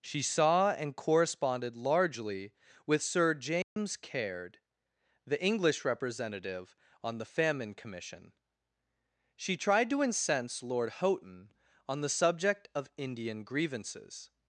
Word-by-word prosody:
She 145 -2 -4
saw 170 +8 +5
and 150 -7 -5
corresponded 155 -8 +2
largely 115 - 0 0.3
with 150 0 +3
Sir 165 +1 +4
James 175 +8 -3
Caird, 90 -1 -6 0.7
the 145 +6 -2
English 185 -7 +3
representative 105 -7 -4 0.3
on 115 0 -4
the 110 - -8
Famine 140 -10 0
Commission. 95 -4 -13 1.0
She 190 -1 -2
tried 210 +5 +4
to 280 +1 +1
incense 135 - +1
Lord 120 -2 -1
Houghton 100 - -1 0.4
on 135 +2 -4
the 145 - -1
subject 170 +7 +2
of 145 -2 -5
Indian 115 -6 -6
grievances. 130 -1 -5
140 Hz, 115 wpm, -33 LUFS, 115-170 Hz, 1.0 s, saw